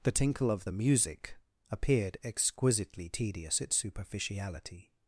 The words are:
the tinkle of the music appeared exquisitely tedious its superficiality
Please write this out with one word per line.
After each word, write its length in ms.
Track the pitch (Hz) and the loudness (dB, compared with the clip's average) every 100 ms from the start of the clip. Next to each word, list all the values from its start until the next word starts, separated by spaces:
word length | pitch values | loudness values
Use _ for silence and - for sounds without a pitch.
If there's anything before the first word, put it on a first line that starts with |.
the 80 | 135 | 2
tinkle 380 | - 139 139 123 | 2 2 2 2
of 160 | 104 | 2
the 80 | - | -2
music 680 | 92 123 135 - 76 - - _ _ _ | 0 4 4 4 -2 -14 -16 _ _ _
appeared 480 | 107 - 131 95 - | -2 2 4 2 -6
exquisitely 840 | 120 - - - 131 107 95 92 85 | -8 -2 -2 2 2 2 -2 -8 -8
tedious 520 | - 113 90 80 - | -4 -4 -4 -4 -4
its 140 | - - | 0 -2
superficiality 1200 | 104 - 98 101 - 98 98 85 - 90 - _ | -2 -8 -8 -6 -6 -6 -8 -10 -14 -18 -20 _